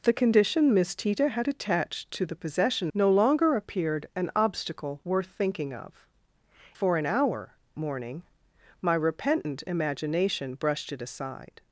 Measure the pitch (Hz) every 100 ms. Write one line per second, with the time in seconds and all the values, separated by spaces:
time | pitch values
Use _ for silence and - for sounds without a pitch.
0 | - 233 240 214 208 320 294 196 180 -
1 | 208 208 277 220 240 277 - 175 - -
2 | - - 170 160 160 160 247 - 165 202
3 | 196 196 226 294 320 254 - 190 160 156
4 | - 185 180 - 220 175 - - 143 143
5 | 175 185 185 - 196 185 139 123 - _
6 | _ _ _ _ _ _ - - 190 165
7 | 147 214 277 117 - _ _ - 156 135
8 | 120 147 - _ _ _ _ _ 180 165
9 | 160 160 277 302 156 135 - 175 151 143
10 | 151 165 190 - 135 131 151 143 - 131
11 | 120 - 135 131 - - _